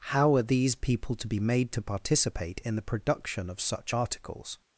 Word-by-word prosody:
How 145 0 +5
are 125 - +4
these 130 +1 +3
people 125 0 -2
to 110 - -7
be 110 -1 -2
made 120 +3 +1
to 120 - -2
participate 100 - 0
in 115 -2 -2
the 110 - -2
production 100 -3 -3
of 90 +2 -7
such 120 +3 -2
articles 120 -1 -4
115 Hz, 190 wpm, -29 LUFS, 105-125 Hz, -, How